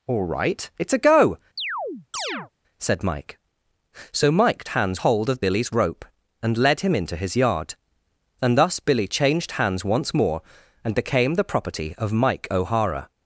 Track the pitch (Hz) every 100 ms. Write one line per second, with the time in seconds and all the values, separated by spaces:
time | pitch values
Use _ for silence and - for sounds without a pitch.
0 | - 117 90 69 120 - - - 170 262
1 | 294 311 - - _ - - - 587 262
2 | - - 605 294 151 _ _ _ - 95
3 | 98 73 - - _ _ _ _ _ -
4 | - - 147 165 233 - - 127 98 92
5 | 147 107 113 127 95 101 123 117 90 -
6 | - _ _ _ 113 113 135 151 196 131
7 | 82 82 92 120 127 85 78 - _ _
8 | _ _ _ _ 127 120 175 - - 123
9 | 98 - 139 160 - - 104 92 95 117
10 | 156 156 98 80 _ - _ _ 117 107
11 | - 135 123 170 196 120 92 - 78 82
12 | 107 110 127 92 - 92 90 113 104 71
13 | - _